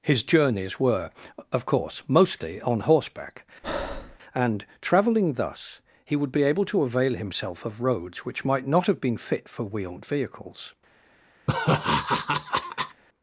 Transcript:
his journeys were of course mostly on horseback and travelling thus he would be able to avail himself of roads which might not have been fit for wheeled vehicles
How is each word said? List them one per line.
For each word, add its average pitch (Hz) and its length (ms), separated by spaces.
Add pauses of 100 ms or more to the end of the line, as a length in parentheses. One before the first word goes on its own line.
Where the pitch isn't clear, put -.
his 147 200
journeys 117 560
were 104 320 (400)
of 123 160
course 87 400
mostly 127 540
on 117 200
horseback - 680 (840)
and 117 320 (160)
travelling 202 520
thus - 480 (240)
he - 100
would 143 160
be 143 140
able 160 220
to 190 160
avail 127 340
himself 95 500
of 113 160
roads 95 380
which - 240
might 135 240
not 170 180
have 185 140
been 117 180
fit - 300
for - 160
wheeled 98 420
vehicles - 680 (2500)